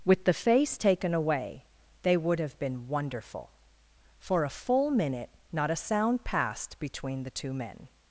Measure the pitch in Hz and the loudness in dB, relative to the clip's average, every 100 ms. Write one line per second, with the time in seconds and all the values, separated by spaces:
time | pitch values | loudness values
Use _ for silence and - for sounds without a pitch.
0 | 180 185 - 170 233 240 294 - 208 185 | 6 4 4 2 4 4 4 2 2 2
1 | 175 170 156 143 101 135 - - _ - | 2 0 2 0 -2 -10 -18 -20 _ -4
2 | 185 180 160 170 151 - 139 127 123 143 | 2 2 2 0 -2 -4 -6 -6 -4 -4
3 | 143 120 - 90 62 _ _ _ _ _ | -4 -6 -8 -12 -12 _ _ _ _ _
4 | - - - 185 143 - - 254 294 262 | -20 -20 -2 0 0 -4 0 2 4 2
5 | 147 123 - - _ 160 151 165 - 208 | 0 -2 -8 -16 _ -4 -2 -2 -2 0
6 | 220 247 - 175 117 107 - - 147 - | 0 0 -2 -2 -2 -4 -12 -10 -10 -8
7 | 135 135 127 - 139 131 113 - 135 _ | -8 -6 -8 -8 -6 -6 -8 -12 -20 _
8 | _ | _